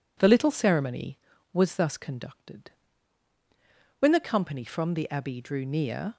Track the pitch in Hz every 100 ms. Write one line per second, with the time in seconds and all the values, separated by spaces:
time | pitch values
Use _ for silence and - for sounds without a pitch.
0 | _ _ 196 240 302 - 208 165 135 123
1 | 131 135 _ _ _ 175 185 - 160 -
2 | - 127 - _ - 104 - _ _ _
3 | _ _ _ _ _ _ _ _ _ _
4 | 285 330 - 208 180 135 113 - 165 160
5 | 151 143 135 123 - 139 131 151 139 117
6 | 185